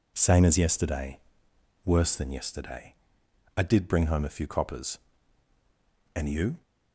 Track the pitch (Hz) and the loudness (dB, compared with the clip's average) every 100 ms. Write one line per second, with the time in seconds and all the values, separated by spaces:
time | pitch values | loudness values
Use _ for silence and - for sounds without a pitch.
0 | _ - - 90 90 85 85 - 73 67 | _ -4 4 6 6 4 0 -2 -4 -6
1 | 67 - _ _ _ _ _ _ 92 85 | -8 -14 _ _ _ _ _ _ 0 2
2 | 85 - 67 67 - - - 64 - _ | 2 -2 -6 -8 -10 -12 -12 -14 -16 _
3 | _ _ _ _ _ - 92 107 85 85 | _ _ _ _ _ -6 2 2 4 0
4 | 80 78 73 - 73 - 71 64 65 - | 2 0 -4 -6 -6 -4 -4 -8 -12 -14
5 | _ _ _ _ _ _ _ _ _ _ | _ _ _ _ _ _ _ _ _ _
6 | _ 90 73 73 101 170 _ _ _ | _ -8 -4 -2 -4 -4 _ _ _